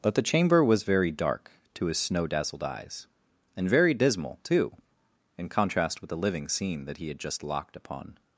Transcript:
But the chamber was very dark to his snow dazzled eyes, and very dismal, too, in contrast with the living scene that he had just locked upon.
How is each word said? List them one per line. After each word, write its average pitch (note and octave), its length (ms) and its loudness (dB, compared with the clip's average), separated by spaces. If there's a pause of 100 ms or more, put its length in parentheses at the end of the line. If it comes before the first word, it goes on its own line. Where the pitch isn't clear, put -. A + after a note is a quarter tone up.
But G#2+ 140 2
the C3+ 60 4
chamber E3 420 4
was A2 200 4
very F#2+ 280 4
dark D2+ 400 -2 (240)
to - 100 -2
his D#2+ 120 -2
snow F2 280 0
dazzled D2+ 380 -4
eyes, C2 440 -10 (480)
and F#2 140 -2
very D#3+ 240 4
dismal, G#2 500 0
too, E3 300 0 (640)
in F2 120 -8
contrast F#2 520 0
with - 80 -14
the E2 80 -4
living E2+ 300 -2
scene D#2+ 400 -4
that C#2+ 140 -10
he E2 80 -8
had D2 120 -8
just - 240 -8
locked D2 320 -6
upon. C#2 420 -12 (220)